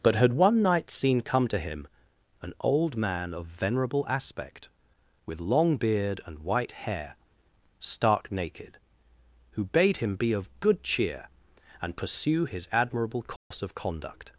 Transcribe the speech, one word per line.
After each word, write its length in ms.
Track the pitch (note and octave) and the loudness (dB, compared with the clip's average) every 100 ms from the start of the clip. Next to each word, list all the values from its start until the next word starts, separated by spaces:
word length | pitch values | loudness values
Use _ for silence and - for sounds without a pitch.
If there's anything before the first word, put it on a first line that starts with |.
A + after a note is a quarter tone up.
But 120 | A#2 | 4
had 180 | G#2+ B2 | 6 4
one 300 | B2 F#3+ A#3 | 6 4 6
night 280 | G3 F3 - | 4 2 0
seen 320 | - C3+ B2+ | 0 2 2
come 260 | - C3 B2 | 2 2 2
to 100 | G2 | 0
him 300 | D#2+ D2+ C#2+ _ _ _ _ _ | -2 -8 -12 _ _ _ _ _
an 120 | F2 - | -12 -2
old 340 | A2+ C#3+ E3 A#2 | 2 2 2 0
man 380 | G#2 F2+ F2 | -2 -2 -4
of 140 | E2 E2 | -8 -10
venerable 580 | E2 G2 B2+ B2+ C#3+ - | -4 0 0 0 -2 -2
aspect, 640 | C3 - - C#2 - - _ _ _ _ _ - | -4 -4 -10 -12 -14 -20 _ _ _ _ _ -10
with 160 | D#2 | -6
long 340 | E2+ C3 E3+ C#3 | 0 2 4 2
beard 460 | A2+ G#2 G2+ G2 | 2 2 0 -4
and 160 | - D#2 | -10 -10
white 320 | E2 A#2 B2 | 0 0 0
hair, 460 | - - F2+ D2+ - _ _ _ _ _ _ | -6 -6 -6 -8 -14 _ _ _ _ _ _
stark 520 | - - A#2 G#2 - | -10 0 4 4 0
naked, 460 | F#2+ E2+ - - - _ _ _ _ _ _ _ | -4 -4 -8 -18 -20 _ _ _ _ _ _ _
who 140 | - G2 | -6 0
bade 320 | D#3+ F#3+ F#3+ | 4 4 2
him 180 | A2 G2 | -2 0
be 160 | A#2 | 0
of 180 | G#2 F#2+ - | 0 -4 0
good 200 | G#3 G3+ | 2 2
cheer, 460 | - - F#2+ C2+ - _ _ - - - | -2 0 0 -2 -14 _ _ -20 -20 -8
and 160 | F2 F2 | -8 -4
pursue 480 | A#2 - D3+ D#3+ D3 | -4 -2 0 0 0
his 200 | F#2 - | -4 0
admirable 500 | A2+ B2 A#2 A2+ A#2+ | 0 0 -2 -2 -4
course 400 | - - _ - | -8 -16 _ -10
of 120 | F#2+ | -8
conduct. 540 | - G2 E2 - - - | -4 -4 -4 -8 -14 -20